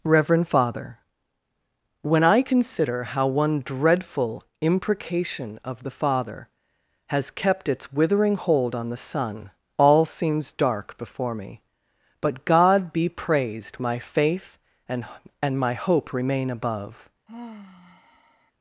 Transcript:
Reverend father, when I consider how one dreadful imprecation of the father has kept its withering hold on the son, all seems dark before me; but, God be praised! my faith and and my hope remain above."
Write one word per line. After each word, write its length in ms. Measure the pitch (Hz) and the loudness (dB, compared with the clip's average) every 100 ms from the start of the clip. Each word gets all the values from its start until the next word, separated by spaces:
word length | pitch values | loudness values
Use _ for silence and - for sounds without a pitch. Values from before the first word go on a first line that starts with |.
Reverend 440 | 160 156 151 170 170 | 4 2 4 2 4
father, 500 | 143 123 - 131 117 _ _ _ _ _ _ _ _ _ _ | 2 2 -4 -12 -16 _ _ _ _ _ _ _ _ _ _
when 220 | 147 160 | 0 4
I 180 | 165 220 | 6 4
consider 600 | 262 254 233 - 139 123 | 4 0 0 -2 -2 -2
how 240 | 117 131 135 | -6 -2 0
one 320 | 135 151 151 | 2 0 -2
dreadful 840 | 131 135 156 180 - - 117 113 _ _ | -4 0 2 2 0 -4 -4 -4 _ _
imprecation 1000 | 160 185 - 202 - 175 175 - 117 110 | 0 0 0 -4 -2 -4 -4 -6 -10 -10
of 200 | 127 120 | -10 -10
the 80 | 127 | -10
father 580 | - 147 131 107 107 - _ _ _ _ _ _ | -2 0 0 -4 -12 -16 _ _ _ _ _ _
has 220 | 143 - | -4 -4
kept 400 | - 196 190 - | -2 0 0 -2
its 240 | 127 - | -4 -4
withering 440 | 135 160 202 208 202 | 0 2 2 2 0
hold 380 | - 147 123 | 2 2 2
on 140 | 120 117 | -4 -6
the 100 | 120 | -8
son, 520 | - 151 117 107 101 _ _ - | -6 -4 -4 -6 -14 _ _ 4
all 300 | 143 151 160 | 6 6 4
seems 480 | - 165 151 143 | -2 -2 -2 -4
dark 420 | - 139 107 - - | -2 -2 -2 -8 -14
before 360 | 117 - 123 | -14 -6 -6
me; 260 | 110 95 113 _ _ _ _ _ _ | -6 -10 -16 _ _ _ _ _ _
but, 240 | 147 127 - | -4 -4 2
God 480 | 165 180 196 175 | 6 6 4 2
be 160 | 165 170 | -2 -2
praised! 680 | - - 151 123 107 98 - | -4 0 0 0 -6 -12 -6
my 220 | 123 120 | -4 -4
faith 580 | - - 147 185 - _ _ _ - | -2 0 2 0 -8 _ _ _ -8
and 160 | 123 110 - - _ | -6 -6 -16 -20 _
and 180 | 143 131 | -2 0
my 140 | 127 | -2
hope 400 | 120 - 165 - | -2 0 0 0
remain 360 | 127 127 135 131 | -4 -2 -2 -2
above." 600 | 120 120 107 104 123 - _ _ 233 240 214 190 180 175 175 _ _ _ _ _ _ | -4 -4 -6 -8 -16 -20 _ _ -16 -14 -16 -20 -20 -20 _ _ _ _ _ _ _